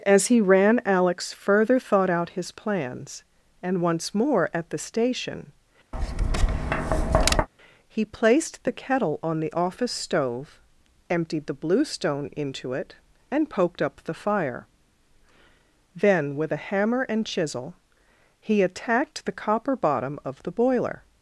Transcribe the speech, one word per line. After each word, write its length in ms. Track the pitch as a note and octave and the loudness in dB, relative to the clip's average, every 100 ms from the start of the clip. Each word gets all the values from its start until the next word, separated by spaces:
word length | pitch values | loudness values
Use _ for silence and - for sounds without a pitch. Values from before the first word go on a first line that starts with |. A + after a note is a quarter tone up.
As 220 | - G3 G3 | 6 4 6
he 140 | A#3+ | 4
ran 400 | F#3 F#3+ G3+ A#3 | 6 6 6 4
Alex 480 | F#3+ F#3 F3+ F3+ - | 2 2 2 0 -8
further 480 | - - G3+ A3 B3+ | -6 2 2 4 2
thought 300 | - G3+ F#3+ | 4 2 2
out 200 | E3+ F3 | 0 -2
his 220 | - E3+ | -6 -10
plans, 720 | - A3 G3 B2+ C3 C#3 - _ _ _ _ | -8 -4 -4 -4 -8 -14 -18 _ _ _ _
and 220 | F3+ F#3 | -4 0
once 320 | E3+ E3 - | 0 0 -2
more 340 | G3+ C#4 A3+ D#3 | -2 2 2 0
at 200 | E3 E3 | -2 -6
the 80 | D#3 | -10
station, 760 | - A3+ B3 A#3+ - - C#3+ _ _ _ _ - - - - - - - - - - D#3+ - - - - - _ - _ _ | -6 -2 -2 -2 -8 -12 -16 _ _ _ _ -6 -6 -2 -2 2 0 0 -4 -4 -2 -2 2 2 4 2 -2 _ -20 _ _
he 160 | - | -4
placed 600 | G#3 - A3 C4+ - - | -4 2 4 4 2 -6
the 80 | - | -6
kettle 480 | - - C4 F3+ D3 | -6 -2 0 0 0
on 180 | E3 D#3+ | -2 -2
the 120 | D#3 | -2
office 400 | E3 F3+ F3 A#3+ | -2 -2 -2 -6
stove, 680 | - - F3+ C3+ A#2+ D3 - _ _ _ _ _ | -4 -2 0 0 -4 -10 -18 _ _ _ _ _
emptied 380 | F3 E3 D#3 C#3+ | -2 -2 -4 -6
the 80 | |
bluestone 760 | C#3+ D#3 G3+ D4 - E3 C#3+ C#3+ | -8 0 0 0 -2 -2 -2 -6
into 420 | - C#3+ C3+ C3 | -6 -6 -6 -8
it, 220 | C3 - - _ _ _ | -8 -8 -16 _ _ _
and 200 | C#4 D4+ | -2 -2
poked 320 | - F3 - | 0 -2 0
up 200 | D3+ - | -4 -4
the 120 | - | -12
fire. 520 | D#3+ G#3 G#3 C#3+ A#2+ - _ _ _ _ _ _ _ _ _ _ _ _ | -6 -2 0 -2 -6 -14 _ _ _ _ _ _ _ _ _ _ _ _
Then, 420 | F3 G#3 F3+ C#3+ C#3 | 0 4 4 0 -4
with 160 | D#3 | -4
a 40 | D3+ | -4
hammer 480 | - G3 G#3+ B3 | -2 -2 0 0
and 220 | B3+ A3 G#3+ | -2 -2 -2
chisel, 500 | - D#3 B2 C#3 - _ _ _ _ _ _ | -2 -2 -4 -10 -16 _ _ _ _ _ _
he 220 | - G#3+ | 0 2
attacked 640 | F#3 - - A#3 D#4 - - | 2 -2 0 0 0 -6 -10
the 60 | |
copper 440 | - - A3 - C4 | -6 -2 0 0 0
bottom 420 | E3 C3 B2+ D3 | 2 0 -2 -6
of 180 | C#3 C3 | -10 -8
the 100 | - | -8
boiler. 520 | - B3 B3+ C3 - _ _ | 0 2 2 -2 -6 _ _